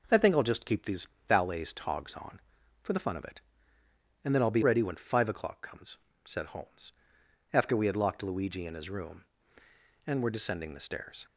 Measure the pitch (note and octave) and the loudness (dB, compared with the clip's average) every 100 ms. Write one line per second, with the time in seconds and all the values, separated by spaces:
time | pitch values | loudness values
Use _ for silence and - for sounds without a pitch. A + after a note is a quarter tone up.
0 | - A3 G#3+ D#3+ A2+ A2+ - G#2+ - F#2 | 4 6 8 6 4 0 0 -2 0 -6
1 | - _ - G2+ F#2 E2+ D#2+ - - D2 | -8 _ 4 4 4 -4 -6 -6 -4 -4
2 | D2 - D2+ - _ _ _ _ - F#3+ | -6 -14 -14 -16 _ _ _ _ -4 -2
3 | - E2 - - _ _ _ _ _ _ | -2 -6 -10 -16 _ _ _ _ _ _
4 | _ _ C#3+ C3+ A2+ A2+ B2 A#2 G2+ - | _ _ 0 2 4 4 4 4 2 -4
5 | - B2 A2 - - - - - - - | 0 2 2 -2 -8 -10 -18 -14 -16 -16
6 | _ _ - - D#2+ - - _ - _ | _ _ -10 -8 -8 -12 -14 _ -20 _
7 | _ _ _ _ _ C3+ - A#2 G#2 G2 | _ _ _ _ _ 2 2 2 2 2
8 | G2+ - G2 F#2 G2 F2+ E2+ E2 D#2 G2 | 0 0 -4 -2 -4 -4 -8 -8 -8 -8
9 | D#2+ E2 _ _ _ - _ _ _ _ | -8 -12 _ _ _ -20 _ _ _ _
10 | - C#3 A#2+ G#2+ - F2 D#2 C#2 - D#2+ | -4 -2 0 -2 -4 -4 -6 -8 -8 -8
11 | - - - | -10 -16 -20